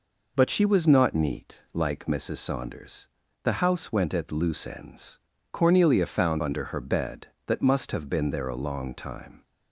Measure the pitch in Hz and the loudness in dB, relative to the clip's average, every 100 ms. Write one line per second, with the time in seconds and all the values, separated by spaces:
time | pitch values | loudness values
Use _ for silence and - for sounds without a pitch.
0 | _ _ _ - 127 - 202 196 160 139 | _ _ _ 0 2 2 2 4 6 6
1 | 127 80 76 58 - - _ 82 76 73 | 6 2 0 -2 -10 -20 _ -2 -2 -2
2 | - 73 - 78 - 65 60 - - - | -2 -4 -4 -8 -6 -6 -6 -12 -16 -20
3 | - _ _ _ - 107 180 180 - 107 | -20 _ _ _ -4 0 0 0 -2 0
4 | 87 90 76 78 85 76 - - - - | 0 -2 -2 0 0 0 -6 -10 -14 -16
5 | - - _ _ _ - 165 185 170 113 | -18 -20 _ _ _ 0 4 6 6 4
6 | 82 - 87 80 76 69 69 78 65 85 | 2 0 0 0 -2 -4 -4 -6 -2 -2
7 | 62 60 - _ - 113 131 135 - 87 | -2 -8 -18 _ -4 0 2 0 -2 -6
8 | 73 80 73 76 65 62 73 69 65 62 | -2 -2 0 -2 -4 -4 -4 -4 -6 -8
9 | 67 57 - - _ _ _ | -10 -12 -14 -20 _ _ _